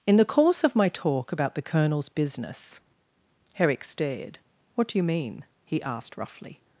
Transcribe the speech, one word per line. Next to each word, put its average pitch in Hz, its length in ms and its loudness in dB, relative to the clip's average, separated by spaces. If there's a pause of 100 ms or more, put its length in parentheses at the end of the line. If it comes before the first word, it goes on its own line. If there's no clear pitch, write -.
"In 202 80 6
the 214 100 8
course 320 380 4
of 285 120 2
my 202 140 4
talk 139 420 -2
about 147 240 -2
the 147 60 -4
Colonel's 151 480 0
business." - 720 -6 (720)
Herrick 147 300 0
stared. - 560 -8 (360)
"What 233 120 0
do - 100 -4
you 185 60 2
mean?" 165 420 -4 (180)
he - 200 -2
asked 117 340 -8
roughly. - 440 -12 (180)